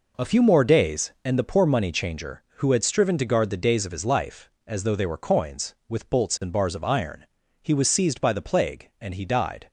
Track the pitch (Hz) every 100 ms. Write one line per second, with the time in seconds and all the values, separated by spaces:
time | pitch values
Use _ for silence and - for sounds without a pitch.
0 | _ - 123 233 240 165 123 156 80 76
1 | - _ 131 127 - 196 170 127 95 -
2 | 92 78 78 65 _ - 139 123 - -
3 | 190 170 117 117 107 92 117 117 98 85
4 | 104 131 71 - - _ - 104 107 101
5 | 92 78 - 190 76 67 - _ _ 113
6 | - 131 104 - 90 101 92 85 80 131
7 | 78 - - _ _ _ - 147 131 -
8 | 180 - 127 98 - 180 82 69 - _
9 | 107 92 92 120 90 - -